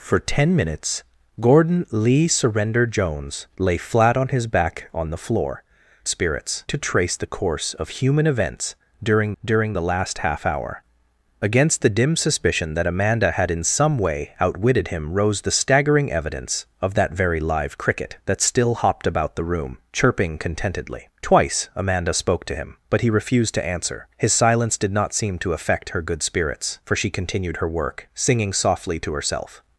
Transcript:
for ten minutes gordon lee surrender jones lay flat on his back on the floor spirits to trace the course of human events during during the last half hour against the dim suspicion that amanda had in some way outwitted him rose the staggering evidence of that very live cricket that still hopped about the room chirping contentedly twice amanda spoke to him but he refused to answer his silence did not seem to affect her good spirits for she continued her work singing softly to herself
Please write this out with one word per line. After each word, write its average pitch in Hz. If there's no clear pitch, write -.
for -
ten 165
minutes 80
gordon 160
lee 123
surrender 110
jones 80
lay 92
flat 117
on 131
his 127
back 87
on 80
the 82
floor 78
spirits -
to 147
trace -
the -
course 82
of -
human 147
events 98
during 107
during 110
the 87
last 90
half 76
hour 71
against 123
the 107
dim 147
suspicion 85
that 85
amanda 98
had 90
in 82
some 147
way 73
outwitted 95
him 80
rose 101
the 95
staggering 143
evidence 76
of 95
that 90
very 87
live 78
cricket -
that -
still 120
hopped -
about 82
the 85
room 80
chirping 90
contentedly 78
twice -
amanda 90
spoke -
to -
him -
but 107
he 117
refused 110
to -
answer -
his 113
silence 117
did 101
not 104
seem 95
to 90
affect -
her 92
good 80
spirits -
for -
she 104
continued 90
her 85
work 80
singing 113
softly 90
to 82
herself -